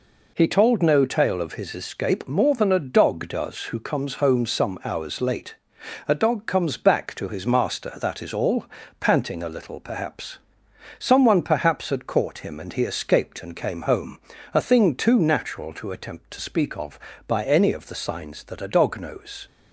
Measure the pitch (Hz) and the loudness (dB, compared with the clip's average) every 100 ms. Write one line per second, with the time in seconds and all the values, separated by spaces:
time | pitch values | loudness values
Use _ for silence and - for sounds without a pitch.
0 | _ _ _ - 165 - 226 214 160 147 | _ _ _ 0 2 4 4 4 4 4
1 | 131 - 131 92 82 - 95 92 - - | 4 2 2 0 -4 -6 -8 -8 -10 -4
2 | 107 202 - 151 285 277 208 185 135 214 | -2 -2 -2 0 2 2 2 2 2 4
3 | 156 85 - 85 76 - - 113 - 143 | 4 2 -6 -4 -6 -8 -8 -6 -4 -4
4 | 139 - 139 127 117 - 117 92 113 87 | -4 0 2 2 0 -2 -2 -2 -4 -4
5 | 78 - 127 117 - - _ _ - - | -6 -4 -2 -4 -8 -20 _ _ -16 -10
6 | - 147 220 226 - 190 170 - 196 131 | -2 0 2 0 -2 0 0 2 4 4
7 | - - 95 98 98 123 98 - - - | -2 -8 -6 -4 2 2 2 -4 -10 -4
8 | 98 - 85 107 139 240 - - - _ | -6 -4 -6 -2 0 -2 -6 -20 -20 _
9 | - 156 - 85 85 82 - 80 - 92 | 2 2 0 -6 -6 -8 -10 -12 -10 -8
10 | 92 - - - _ _ _ _ - - | -8 -10 -16 -16 _ _ _ _ -20 -12
11 | - 262 254 196 - 143 165 156 - 135 | 2 6 6 4 4 2 2 0 -4 -4
12 | - 139 92 - 95 76 90 - 113 - | 0 0 0 -6 -10 -10 -6 -2 -2 -4
13 | - 151 - - 80 82 110 85 135 113 | 2 2 2 -12 -12 -6 -6 -4 0 0
14 | 76 - _ - - 156 - 254 202 127 | 0 -14 _ -20 -2 -2 4 6 6 4
15 | - 247 160 139 - - 78 80 107 92 | 4 4 4 2 -2 -8 -10 -8 -8 -8
16 | - 85 _ - - 175 147 - 76 - | -10 -12 _ -12 -4 -2 -2 -4 -10 -12
17 | - - - 107 113 151 196 82 - 92 | -20 -20 -2 -2 2 4 4 0 -6 -8
18 | - 85 78 73 - - 98 175 143 - | -6 -6 -8 -14 -12 -10 0 2 2 0
19 | 78 - - - - _ _ | -10 -12 -14 -16 -18 _ _